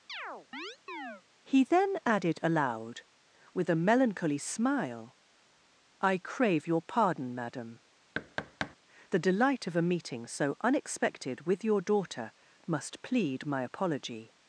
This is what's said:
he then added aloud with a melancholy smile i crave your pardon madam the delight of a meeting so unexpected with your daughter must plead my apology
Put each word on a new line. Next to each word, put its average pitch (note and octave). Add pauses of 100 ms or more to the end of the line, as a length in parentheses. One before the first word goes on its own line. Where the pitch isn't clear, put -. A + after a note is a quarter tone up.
(1500)
he C4+
then F#4+
added F#3
aloud B2 (520)
with F3+
a E3+
melancholy F#3
smile C#3+ (840)
i F#3+
crave F3+
your E3
pardon D3+
madam A#2+ (1300)
the F#3+
delight G#3+
of E3+
a E3+
meeting D3
so C#3+
unexpected A3
with F#3
your G#3+
daughter F3+ (340)
must -
plead D3+
my C#3+
apology B2 (160)